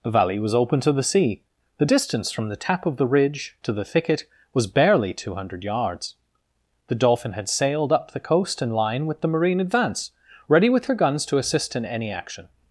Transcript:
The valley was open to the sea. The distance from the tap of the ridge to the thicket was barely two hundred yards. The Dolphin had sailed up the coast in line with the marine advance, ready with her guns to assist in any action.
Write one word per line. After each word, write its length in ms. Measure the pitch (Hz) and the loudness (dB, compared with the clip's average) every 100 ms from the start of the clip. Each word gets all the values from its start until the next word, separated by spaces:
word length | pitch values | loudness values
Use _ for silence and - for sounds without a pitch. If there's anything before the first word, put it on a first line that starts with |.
The 80 | 120 | 2
valley 280 | 107 92 101 | 2 2 0
was 160 | 107 | 0
open 240 | 117 120 143 | 0 2 2
to 100 | 151 | 0
the 120 | 139 | 0
sea. 400 | 131 196 143 98 _ _ _ _ | 0 2 0 -2 _ _ _ _
The 80 | |
distance 480 | 214 269 - - - | 2 2 2 -4 -4
from 180 | - 107 | -6 -6
the 80 | 101 | -6
tap 280 | - 185 | -4 -2
of 120 | 175 127 | -2 0
the 100 | 127 | 2
ridge 500 | 139 139 143 - _ | 4 2 -2 -14 _
to 100 | - | -6
the 120 | 104 | -4
thicket 400 | 98 170 - 156 - _ _ | -2 -2 0 -2 -4 _ _
was 140 | 131 104 | -2 0
barely 460 | 135 170 190 98 | 2 4 4 2
two 220 | - - | -6 -8
hundred 280 | 92 95 90 | -8 -8 -8
yards. 520 | 98 113 107 87 - _ _ _ _ _ _ _ _ | -6 -4 -4 -6 -12 _ _ _ _ _ _ _ _
The 80 | |
Dolphin 380 | 117 123 120 120 | 2 2 2 -2
had 160 | 98 98 | -8 -6
sailed 440 | - 139 151 143 | -2 0 0 2
up 180 | 151 - | 0 0
the 80 | - | -12
coast 420 | - 165 185 - | 0 0 0 -4
in 100 | 123 | -2
line 340 | 110 110 123 | 0 0 -2
with 160 | 156 151 | -4 -2
the 60 | 160 | -2
marine 320 | 160 175 185 | 0 0 0
advance, 520 | 185 240 214 - - _ _ - - | 0 0 0 -4 -10 _ _ -20 4
ready 220 | 156 233 | 6 6
with 160 | 254 | 2
her 100 | - | 0
guns 300 | 240 151 147 - | 0 0 0 0
to 120 | 139 | -2
assist 360 | - 156 - | 0 -2 -2
in 100 | 127 | -6
any 260 | 113 117 110 | -4 -6 -6
action. 360 | 92 - - - _ _ | -8 -10 -18 -20 _ _